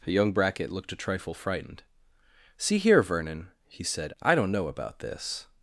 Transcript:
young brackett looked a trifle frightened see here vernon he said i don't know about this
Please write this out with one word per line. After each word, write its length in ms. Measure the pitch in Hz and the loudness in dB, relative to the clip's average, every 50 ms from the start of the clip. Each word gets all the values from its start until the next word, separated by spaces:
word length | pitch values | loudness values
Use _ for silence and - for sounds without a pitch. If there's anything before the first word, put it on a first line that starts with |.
| - | -2
young 280 | - 90 98 104 104 | 2 2 4 4 4
brackett 400 | 92 101 95 95 - - - - | 4 2 2 2 0 -4 -6 -6
looked 220 | 90 92 - - - | -6 -8 -8 -10 -12
a 20 | |
trifle 380 | - - - 95 95 - 87 80 | -8 -4 -4 -4 -4 -6 -10 -10
frightened 500 | - - 98 95 82 62 62 82 - - _ _ _ _ _ _ _ _ _ _ _ _ _ _ | -6 -6 -4 -4 -4 -6 -10 -16 -18 -20 _ _ _ _ _ _ _ _ _ _ _ _ _ _
see 200 | - - - 208 | -6 -2 0 0
here 260 | 202 190 226 214 156 110 | 4 6 8 8 8 8
vernon 480 | - 87 82 80 78 80 78 90 - _ _ _ | 4 0 -2 -2 -4 -8 -8 -10 -14 _ _ _
he 160 | _ - - 90 | _ -14 -8 -6
said 300 | - - - 78 76 - _ | -6 -4 -4 -6 -8 -10 _
i 120 | - 135 170 | 2 2 4
don't 200 | 156 104 95 101 | 4 2 2 0
know 160 | 101 87 73 | 0 -2 -4
about 320 | 69 - 58 53 - - | -6 -6 -8 -8 -8 -10
this 460 | - - - - - - - - - _ _ _ | -10 -10 -8 -8 -8 -10 -10 -10 -12 _ _ _